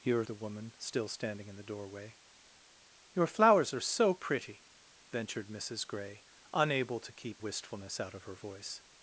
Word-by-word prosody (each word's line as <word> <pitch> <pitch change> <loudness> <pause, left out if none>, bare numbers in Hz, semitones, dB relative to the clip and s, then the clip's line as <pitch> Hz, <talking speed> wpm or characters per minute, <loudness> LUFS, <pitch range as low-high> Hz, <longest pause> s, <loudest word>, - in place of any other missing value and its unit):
"You're 120 -3 +3
the 115 - -7
woman, 110 +1 -9
still 110 - -2
standing 105 -2 -5
in 100 - -14
the 105 +2 -13
doorway. 100 +1 -10 1.0
"Your 170 -2 +4
flowers 220 +2 +8
are - - -3
so 210 -6 +5
pretty," - - -3 0.5
ventured 115 -3 -4
Missus 110 +1 -4
Gray, 100 0 -9 0.3
unable 130 -6 +3
to - - -12
keep 110 -3 -11
wistfulness 105 -1 -6
out 95 - -6
of 95 - -13
her 95 - -12
voice. 100 +1 -9
110 Hz, 160 wpm, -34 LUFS, 100-120 Hz, 1.0 s, flowers